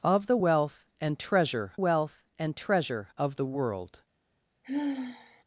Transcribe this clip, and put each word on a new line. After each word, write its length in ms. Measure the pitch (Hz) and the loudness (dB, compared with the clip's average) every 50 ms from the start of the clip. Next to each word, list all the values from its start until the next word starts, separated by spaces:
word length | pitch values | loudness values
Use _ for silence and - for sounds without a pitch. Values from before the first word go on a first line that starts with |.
| - | 4
Of 220 | 165 185 202 202 | 4 2 2 2
the 120 | - 247 | 2 2
Wealth 500 | 233 185 170 160 151 147 147 - - _ _ _ _ | 2 4 4 4 4 2 0 -4 -16 _ _ _ _
and 180 | 156 156 151 - | -4 -4 -4 -4
Treasure 540 | - - 202 190 165 131 - 117 104 98 - | -4 2 4 4 4 4 0 -4 -4 -4 -4
Wealth 480 | - 190 175 165 156 151 151 - _ _ _ _ - | -2 0 2 2 2 0 -2 -6 _ _ _ _ -6
and 180 | 160 156 151 | -4 -4 -4
Treasure 520 | - - - 202 180 139 - 127 110 98 - _ | -6 -2 0 2 2 2 0 -4 -6 -6 -10 _
of 200 | - 143 143 139 | -4 -4 -2 -2
the 80 | - 139 | -4 -4
World. 560 | 135 131 139 135 117 101 92 90 90 - - _ _ _ _ _ _ _ _ _ _ _ _ _ - 269 285 294 285 269 262 254 247 247 - - - _ _ _ | -4 -2 -2 -2 -2 -2 -4 -8 -10 -16 -20 _ _ _ _ _ _ _ _ _ _ _ _ _ -6 -4 -2 -2 -2 -4 -6 -8 -10 -12 -16 -20 -20 _ _ _